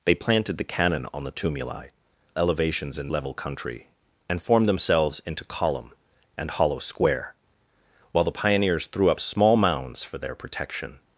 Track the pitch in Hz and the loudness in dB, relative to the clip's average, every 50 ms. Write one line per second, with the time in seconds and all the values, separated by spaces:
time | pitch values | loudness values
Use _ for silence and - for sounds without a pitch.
0 | _ 85 87 - - - 110 110 107 - 87 - - - - - 87 90 85 71 | _ 2 2 2 2 0 2 2 2 -2 -4 -6 -6 -6 -2 0 0 2 0 0
1 | 62 - - 73 69 67 - - - 78 73 69 62 62 62 - - - _ _ | -4 -8 -8 -8 -8 -8 -6 -2 -2 -2 -2 -2 -6 -8 -8 -12 -14 -16 _ _
2 | _ _ _ _ _ _ _ 80 87 87 82 78 80 80 78 - 82 71 65 76 | _ _ _ _ _ _ _ 0 0 2 2 2 0 0 0 -4 -6 -6 -8 -8
3 | 71 69 76 73 67 67 65 - - 73 69 - - 64 60 57 - _ _ _ | -6 -4 -4 -4 -4 -6 -10 -8 -8 -8 -8 -6 -8 -10 -10 -10 -16 _ _ _
4 | _ _ _ _ _ - 87 87 - - 117 113 113 104 95 87 - - 87 80 | _ _ _ _ _ -4 -4 -4 2 4 4 6 6 4 2 2 2 2 4 4
5 | 78 76 71 - _ - 80 - - _ - - 90 80 71 64 58 - - _ | 4 2 -2 -6 _ -8 -10 -10 -10 _ -4 0 0 0 0 -2 -8 -12 -20 _
6 | _ _ _ _ _ _ _ - - 73 - - 80 76 71 - - - - - | _ _ _ _ _ _ _ -10 -8 -8 0 2 2 2 2 -2 -8 -12 -2 2
7 | - - 67 62 - - - _ _ _ _ _ _ _ _ _ _ _ _ _ | 2 2 2 0 -6 -12 -16 _ _ _ _ _ _ _ _ _ _ _ _ _
8 | _ _ - 85 85 82 - - - 104 104 98 101 95 85 80 - - - 98 | _ _ 0 2 2 2 -2 0 2 2 4 4 4 2 0 0 -4 -6 0 2
9 | 98 87 78 - - - - 104 104 110 117 113 101 90 80 65 65 64 - - | 4 4 4 2 -4 -4 2 4 4 6 6 6 4 2 2 0 -6 -8 -10 -12
10 | - - - - - 67 65 - - - - - 71 - - - - 57 69 65 | -12 -12 -10 -10 -8 -10 -10 -10 -12 -10 -8 -8 -8 -8 -8 -10 -10 -12 -14 -18
11 | _ _ _ | _ _ _